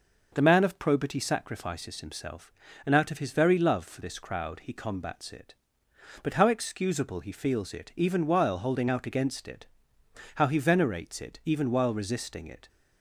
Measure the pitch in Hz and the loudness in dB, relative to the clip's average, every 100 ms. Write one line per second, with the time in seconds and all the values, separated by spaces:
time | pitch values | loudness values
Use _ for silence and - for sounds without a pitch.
0 | _ _ _ - 151 180 190 - - 143 | _ _ _ 4 6 6 4 0 0 2
1 | 139 139 - 151 - 110 90 85 - - | 0 -6 -2 -4 -4 -10 -8 -8 -10 -12
2 | 78 - 80 82 - _ - - - 143 | -12 -12 -12 -14 -18 _ -20 -12 4 4
3 | 151 143 131 - 165 185 170 101 80 - | 4 -6 -4 4 4 6 4 2 -4 -12
4 | 90 - - 92 80 - - - 113 95 | -12 -12 -8 -6 -6 -8 -12 -8 -6 -6
5 | 87 - - - - - _ _ _ _ | -8 -10 -16 -16 -20 -20 _ _ _ _
6 | - - 143 143 214 226 - - 185 156 | -20 -10 -6 4 4 4 -6 -4 -2 0
7 | 127 90 82 - 139 120 95 - - - | -4 -6 -8 -6 -2 -2 -4 -10 -12 -2
8 | 175 185 156 180 143 90 123 127 123 127 | 0 0 2 2 2 0 -2 0 0 -2
9 | 123 131 135 - - - - _ _ _ | -2 -2 -2 -4 -14 -16 -18 _ _ _
10 | _ - - - 143 151 139 180 143 87 | _ -20 -18 0 2 4 4 4 4 0
11 | - - 64 - - 151 135 123 123 107 | -8 -12 -12 -8 -2 0 2 2 2 0
12 | 98 120 - - 78 64 - _ _ _ | -2 -4 -6 -10 -12 -16 -20 _ _ _